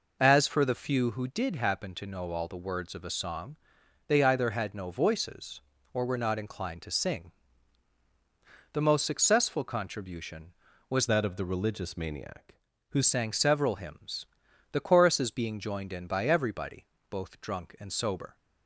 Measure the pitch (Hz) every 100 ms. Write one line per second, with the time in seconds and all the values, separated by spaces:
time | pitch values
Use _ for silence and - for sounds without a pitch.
0 | _ _ 131 143 - 151 135 120 - 135
1 | 120 107 127 214 262 156 113 98 98 90
2 | 98 95 87 85 82 90 92 90 87 90
3 | 87 - 92 82 98 156 _ _ _ _
4 | _ 147 135 131 120 107 107 101 92 85
5 | 180 226 - - - - _ _ _ 127
6 | 123 123 117 107 107 - 92 82 - -
7 | 185 113 85 _ _ _ _ _ _ _
8 | _ _ _ _ _ - _ 151 151 151
9 | - 151 - 220 - 160 131 113 95 -
10 | 92 85 - 80 82 _ _ _ _ 131
11 | 123 107 104 92 90 92 107 107 87 -
12 | 80 73 50 - _ _ _ _ _ 143
13 | 127 127 110 - 147 147 135 101 85 -
14 | - - - _ _ _ _ 143 - 180
15 | 175 - 123 - 113 107 107 101 98 90
16 | 87 95 117 165 123 92 69 - _ _
17 | _ 98 95 - - 95 85 - 101 -
18 | 113 92 - _ _ _